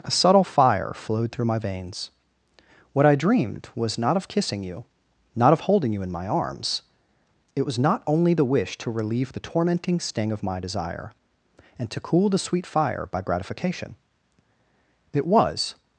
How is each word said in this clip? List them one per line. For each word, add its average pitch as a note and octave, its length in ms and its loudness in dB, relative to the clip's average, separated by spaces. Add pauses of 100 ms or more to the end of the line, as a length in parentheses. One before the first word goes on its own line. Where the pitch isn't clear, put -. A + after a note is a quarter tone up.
A - 80 -6
subtle F#3+ 320 6
fire B2 520 2
flowed A2+ 360 -2
through B2 140 -4
my A2+ 140 0
veins. F#2 520 -8 (840)
What C#3+ 140 6
I D3 100 8
dreamed D3 580 0
was A#2 240 -4
not B2 180 0
of F#3+ 120 -4
kissing G#2 360 -2
you, F2+ 200 -10 (520)
not A#2+ 160 8
of D#3+ 100 2
holding F3 300 2
you G2+ 100 -4
in F#2 80 -6
my F2 160 -6
arms; A#2 560 -4 (720)
it C3+ 120 -2
was B2 120 -4
not D3+ 280 2
only E3+ 260 2
the D#3+ 140 2
wish A#2+ 320 -2
to - 120 -6
relieve A2+ 440 -4
the - 100 -10
tormenting F3 560 0
sting G#2+ 320 -4
of G#2 100 -4
my F#2 160 -4
desire, F2+ 540 -6 (680)
and A2+ 120 -6
to - 100 -6
cool G3 300 2
the F#3+ 80 0
sweet - 280 -4
fire G2 460 -2
by F2+ 80 -2
gratification. - 760 -4 (1160)
It C#3+ 140 0
was D#3 480 2 (240)